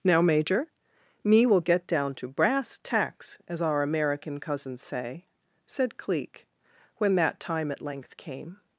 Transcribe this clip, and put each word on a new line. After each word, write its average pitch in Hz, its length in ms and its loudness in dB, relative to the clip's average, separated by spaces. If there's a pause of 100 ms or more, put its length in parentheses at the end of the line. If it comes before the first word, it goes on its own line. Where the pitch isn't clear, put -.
"Now, 175 160 4
Major, 175 460 2 (580)
me 220 220 6
will 202 160 4
get 175 240 2
down 139 300 -2
to - 120 -8
brass 214 540 -2
tacks, - 560 -4 (100)
as 170 140 -6
our 151 220 0
American 147 560 -2
cousins 135 420 -8
say," 131 440 -8 (420)
said - 300 -4
Cleek, - 500 -6 (500)
when 202 160 2
that 170 260 0
time 160 320 -4
at - 120 -8
length 139 340 -10
came. 151 440 -12 (200)